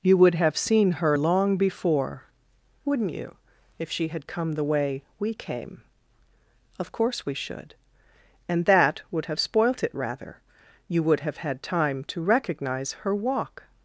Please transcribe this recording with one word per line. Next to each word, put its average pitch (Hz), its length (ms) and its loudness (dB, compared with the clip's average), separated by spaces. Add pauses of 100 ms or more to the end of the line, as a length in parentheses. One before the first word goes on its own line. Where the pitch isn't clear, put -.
"You 185 140 6
would 180 160 8
have 160 240 2
seen 208 360 4
her 151 220 2
long 185 440 2
before, 151 680 0 (640)
wouldn't 233 260 -2
you, - 240 -10 (420)
if 165 140 -8
she 160 160 -2
had 160 180 -8
come 165 280 -4
the 147 100 -2
way 143 400 -2 (160)
we 220 140 -2
came?" - 480 -10 (960)
"Of - 160 -8
course 247 320 -4
we 139 80 -4
should." - 400 -10 (760)
"And 175 160 0
that 165 380 4 (100)
would 160 140 -4
have 156 160 -4
spoilt 226 440 0
it - 120 -4
rather. 127 480 -8 (440)
You 170 180 0
would 151 160 4
have 147 180 -6
had 139 240 -6
time 147 500 -2
to 175 100 -10
recognize 147 680 -2 (160)
her 196 80 0
walk." 214 520 -6 (160)